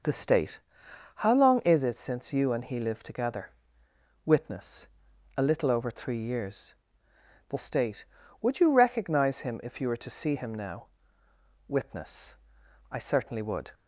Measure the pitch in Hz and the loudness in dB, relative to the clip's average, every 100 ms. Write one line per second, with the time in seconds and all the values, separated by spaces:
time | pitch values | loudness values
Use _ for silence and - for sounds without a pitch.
0 | - - - 107 76 - _ _ - - | -2 0 4 4 2 -10 _ _ -20 -20
1 | - - 214 262 269 254 - 160 131 117 | -20 -2 2 6 6 6 4 4 4 -2
2 | - 123 - 139 135 120 120 123 113 110 | -4 -4 -2 0 0 0 -4 -4 -4 -4
3 | - 117 120 107 - _ _ _ _ _ | -10 -6 -4 -4 -12 _ _ _ _ _
4 | _ _ - 151 - 95 - - - _ | _ _ 2 2 2 -10 -8 -10 -12 _
5 | _ _ _ - 139 156 139 120 123 - | _ _ _ -2 0 2 2 0 -2 -8
6 | - 117 113 123 98 - - _ _ _ | -6 -4 -4 -4 -4 -8 -12 _ _ _
7 | _ _ _ _ _ 139 - 143 117 104 | _ _ _ _ _ -4 0 0 -2 -4
8 | - - - - 233 - 330 262 247 - | -18 -20 -20 -2 -2 4 4 6 4 2
9 | 185 151 135 131 131 117 - - 127 120 | 0 2 2 0 -4 -8 -10 -4 -4 -4
10 | 120 - 156 143 120 110 101 95 - _ | -4 -2 0 -2 -4 -6 -8 -10 -14 _
11 | _ _ _ _ _ _ - 135 - 90 | _ _ _ _ _ _ -4 -4 -4 -10
12 | 78 - - - _ _ - _ _ 131 | -8 -10 -12 -16 _ _ -20 _ _ -6
13 | - 139 - 117 107 90 - - | 0 0 -2 -6 -4 -6 -6 -18